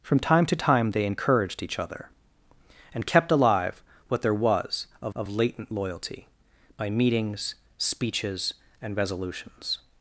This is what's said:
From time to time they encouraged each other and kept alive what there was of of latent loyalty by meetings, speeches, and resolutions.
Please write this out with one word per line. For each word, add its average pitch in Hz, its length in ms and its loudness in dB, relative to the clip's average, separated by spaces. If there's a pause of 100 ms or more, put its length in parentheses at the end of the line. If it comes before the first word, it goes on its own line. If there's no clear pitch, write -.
From 143 180 2
time 165 280 4
to - 80 0
time 123 360 2
they 104 140 0
encouraged 101 580 0
each - 160 -8
other - 300 -8 (840)
and 120 120 -4
kept 165 260 4
alive 107 520 2 (240)
what 123 140 -2
there 110 120 2
was 107 540 0 (140)
of 110 140 -8
of 101 140 -6
latent 110 460 -2
loyalty 95 560 -8 (480)
by 104 140 -4
meetings, 113 680 0 (220)
speeches, - 760 -4 (260)
and 104 160 -6
resolutions. 92 840 -4 (220)